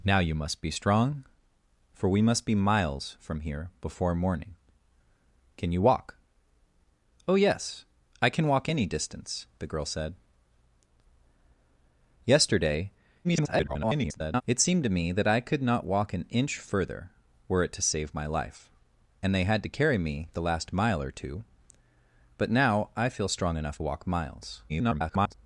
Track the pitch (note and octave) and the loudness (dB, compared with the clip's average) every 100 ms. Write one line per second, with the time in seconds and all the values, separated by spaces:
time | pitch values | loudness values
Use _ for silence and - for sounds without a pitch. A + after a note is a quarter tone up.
0 | G2 G2 E2+ D#2 D2+ - D#2+ - G2+ G#2+ | 4 4 2 0 -4 -4 -6 -2 2 4
1 | B2+ D3 - _ _ _ _ _ _ - | 2 -2 -12 _ _ _ _ _ _ -2
2 | G2 G2+ A2+ A#2 - G#2 G2 G#2+ E2 C2+ | 2 4 4 2 0 2 4 2 2 -2
3 | - - - D#2+ D#2 D2 F2 _ - - | -10 -14 -8 -6 -4 -6 -10 _ -10 -2
4 | F2+ E2+ F#2 E2 - F2 _ _ _ _ | 0 2 0 -2 -6 -18 _ _ _ _
5 | _ _ _ _ _ - F2 F2 G#2+ B2+ | _ _ _ _ _ -6 -2 4 4 4
6 | - - _ _ _ _ _ _ _ _ | -2 -20 _ _ _ _ _ _ _ _
7 | _ _ - G3 G3 - - - - _ | _ _ 0 4 4 2 -4 -12 -18 _
8 | _ - B2 - D3+ C3+ - D#3+ G2+ D#2 | _ 0 0 2 2 2 0 -2 0 -2
9 | - D#2+ - - - _ D#2 D#2 D2 D#2+ | -6 -10 -12 -12 -14 _ -6 -6 -4 -4
10 | D#2 F2+ _ _ _ _ _ _ _ _ | -6 -8 _ _ _ _ _ _ _ _
11 | _ _ _ _ _ _ _ _ _ _ | _ _ _ _ _ _ _ _ _ _
12 | _ _ - D3 - G2 D#2+ D2+ G2 _ | _ _ 2 4 4 2 2 0 -4 _
13 | _ _ F3 E3 D3 G2+ D2 C#2+ A2 D3 | _ _ 0 0 2 0 -2 -2 0 0
14 | A2+ - D#2 B2 - B2 - F3+ B2+ F2+ | -2 -4 -2 -2 -2 0 2 2 2 0
15 | E2+ F2+ G#2 A2+ - D3+ B2+ A#2+ F2+ G2 | 0 0 2 0 0 -2 0 0 0 0
16 | G#2 F#2 - A#2 C#3 - - G2+ E2+ G1+ | 0 -4 -2 -2 -2 -6 -2 -2 -2 -6
17 | - _ _ _ - F#2 E2+ - - D#2 | -14 _ _ _ 0 0 2 0 -2 -2
18 | D2+ D2+ D2+ D#2 A#1+ - - _ _ _ | -4 -6 -2 -2 -4 -12 -20 _ _ _
19 | _ _ F#2+ F#2+ F2+ A2 F#2 - D3+ A#2 | _ _ 0 2 2 0 -2 0 2 2
20 | D#2+ C#2+ E2 - E2+ E2 - F2+ A2+ F2 | 0 -4 -6 -2 0 -2 -2 0 0 0
21 | C2+ - C2 D#2+ - _ _ - _ _ | -4 -8 -10 -10 -12 _ _ -20 _ _
22 | _ _ _ - G#2 A#2 C3+ G#2 - - | _ _ _ -4 0 4 4 2 0 -2
23 | B2 - G2 - F2+ D#2+ D2+ - D2+ C#2+ | -4 -2 -4 0 0 0 -4 -4 -4 -4
24 | - F2 C#2+ - - - - D#2 A#2 - | -2 -2 -4 -10 -16 -18 -6 -2 0 0
25 | - - G2+ - | -2 0 -2 -2